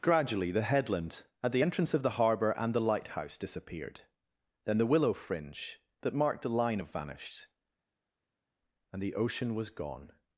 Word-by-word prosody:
Gradually 130 - +3
the 110 +5 +1
headland 105 -10 0 0.2
at 125 - +2
the 125 - +4
entrance 175 0 +4
of 150 -4 +2
the 120 -2 +2
harbor 110 -1 +4
and 115 0 0
the 120 - +3
lighthouse 110 -2 -1
disappeared, - - -5 0.6
then 105 +1 +1
the 115 - +5
willow 150 +3 +5
fringe 75 -1 -7 0.2
that - - -1
marked 150 +1 +1
the 130 - -2
line 115 -2 +2
of 85 -6 -6
vanished, 70 -3 -5 1.5
and 95 0 -7
the 100 - -3
ocean 115 0 0
was 110 -1 -2
gone. 75 -9 -9
115 Hz, 160 wpm, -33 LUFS, 105-130 Hz, 1.5 s, the